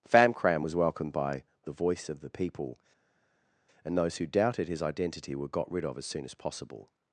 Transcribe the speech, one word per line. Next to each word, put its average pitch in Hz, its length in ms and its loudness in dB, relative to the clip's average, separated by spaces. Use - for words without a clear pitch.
Famcram 107 580 6
was 80 120 -2
welcomed 82 380 2
by 69 300 -2
the 78 80 -10
voice 87 380 -2
of 73 120 -8
the 71 80 -14
people, 80 500 -6
and 87 140 0
those 85 200 0
who 85 80 -2
doubted 101 420 2
his 82 140 -4
identity 78 540 -4
were 69 120 -6
got - 240 -4
rid 85 140 -2
of 65 120 -4
as 71 80 -12
soon 73 180 -6
as 65 100 -12
possible. - 560 -10